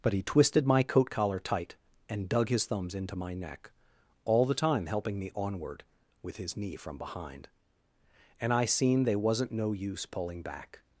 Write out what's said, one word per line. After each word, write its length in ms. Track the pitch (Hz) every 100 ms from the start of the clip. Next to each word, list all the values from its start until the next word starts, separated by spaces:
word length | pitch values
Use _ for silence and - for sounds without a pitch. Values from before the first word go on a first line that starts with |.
But 120 | 120
he 100 | 98
twisted 420 | - 147 139 160
my 180 | 131 131
coat 260 | 127 143 131
collar 300 | - 104 95
tight 360 | - 95 85 - _ _ -
and 200 | 104 95
dug 200 | 117 113
his 160 | 120
thumbs 300 | - 104 90
into 200 | 95 95
my 180 | 92 90
neck, 380 | 90 82 69 - _ _ _ _ _
all 200 | - 113
the 100 | 127
time 320 | 135 160 131 82
helping 300 | 107 107 101
me 140 | 95
onward 480 | - 101 95 73 71 - _ _ _
with 160 | 92 -
his 200 | 90 -
knee 180 | 101
from 220 | 73 82 71
behind, 520 | - 90 78 67 - _ _ _ _ _ _ _ _ _
and 140 | 117
I 120 | 120
seen 380 | 120 - 131 131
they 120 | 123
wasn't 360 | 104 107 113 127
no 200 | 110 107
use 340 | 101 98 95
pulling 360 | - - 87 87
back. 400 | 80 71 - - _ _